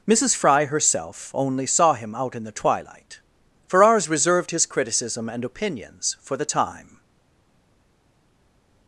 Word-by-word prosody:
Missus 225 +3 +4
Fry 145 +2 +3
herself 150 +1 0
only 135 -1 -3
saw 165 +2 +5
him 115 -5 -12
out 130 -2 -6
in 120 -2 -10
the 110 - -13
twilight." - - -5 0.5
Ferrars 205 -1 +5
reserved 170 +2 +2
his 165 -1 +2
criticism 115 -1 -3
and 120 +2 -8
opinions 215 - -6
for - - -7
the - - -5
time. - - -4
145 Hz, 130 wpm, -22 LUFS, 120-180 Hz, 0.5 s, saw